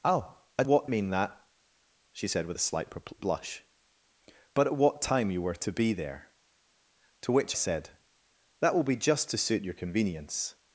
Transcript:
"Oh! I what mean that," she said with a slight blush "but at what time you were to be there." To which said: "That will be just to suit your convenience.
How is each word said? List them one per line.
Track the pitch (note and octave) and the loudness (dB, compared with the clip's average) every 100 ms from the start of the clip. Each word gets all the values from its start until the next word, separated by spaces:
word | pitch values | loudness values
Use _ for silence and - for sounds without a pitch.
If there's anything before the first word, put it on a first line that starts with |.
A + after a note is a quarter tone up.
"Oh! | E3 F3+ G2 - _ - | 2 0 -2 -16 _ -2
I | |
what | C3 C#3+ - | 4 4 4
mean | A2+ G2 | 0 0
that," | F#2+ G#2 - _ _ _ _ _ _ _ | 0 0 -4 _ _ _ _ _ _ _
she | - G2+ | -8 -2
said | F2 E2 | -2 -2
with | E2+ | -4
a | - | -2
slight | E2 - - - - | -2 -6 -10 -14 -6
blush | F#2+ D#2+ - - _ _ _ _ _ _ - - _ - | -4 -4 -6 -16 _ _ _ _ _ _ -20 -20 _ 2
"but | C#3+ | 2
at | C#3+ | 4
what | C#3+ - | 4 4
time | - C3 G#2 | 0 2 2
you | F2+ | 0
were | F2 | -2
to | E2+ - | -4 -4
be | F#2+ A2+ | 0 0
there." | F#2 D2+ C#2 - _ _ _ _ _ _ _ _ _ | 0 -4 -8 -16 _ _ _ _ _ _ _ _ _
To | - | 2
which | B2+ - | 2 2
said: | - - D#2+ - - _ _ _ _ _ _ | -4 -2 -4 -6 -20 _ _ _ _ _ _
"That | E3+ | 0
will | F3+ | 2
be | C#3 | 0
just | B2 - D3 - | 0 2 0 -2
to | A2 | -4
suit | - A2 | 0 0
your | F#2+ | -2
convenience. | E2+ F2+ F#2 G#2 D#2+ D2 - - - _ | -6 -2 0 0 -2 -8 -8 -8 -12 _